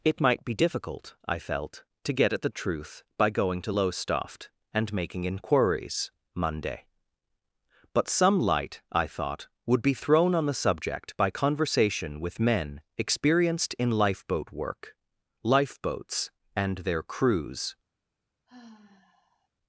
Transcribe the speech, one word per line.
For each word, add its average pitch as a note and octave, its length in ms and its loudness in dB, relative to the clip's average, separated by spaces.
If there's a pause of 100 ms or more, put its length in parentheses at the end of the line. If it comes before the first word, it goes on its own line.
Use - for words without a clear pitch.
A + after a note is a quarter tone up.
It D#3 160 0
might C3 240 2
be B2 100 -4
difficult, - 600 -2 (120)
I E2+ 120 -2
felt, D2+ 440 -6 (200)
to C#3 100 -2
get A#2+ 200 4
at G2 80 -4
the C#3+ 80 -2
truth - 540 -4 (140)
by G#2+ 120 4
going F#2 340 0
to A2 80 -4
Lowestoft F#2+ 840 -2 (220)
and G#2+ 200 0
making F2+ 320 -4
inquiries; F#2+ 880 0 (240)
monday D#2 500 -4 (1080)
but - 160 2
some F#3+ 320 4
light, D#2 400 0 (120)
I E2 140 2
thought, - 420 -6 (180)
would A#2+ 160 2
be C#3 120 2
thrown E3+ 400 4
on D#3 120 2
the C#3+ 80 -2
subject - 600 -2
by G2 140 2
conversation A#2 920 0
with E2+ 180 -6
men E2+ 420 0 (160)
experienced E3 840 0
in B2 120 2
lifeboat G2+ 640 0
work, - 420 -8 (480)
LIFEBOATS - 880 -2 (240)
AND F#2+ 240 -2
THEIR F2 240 -2
CREWS. D#2 720 0 (1900)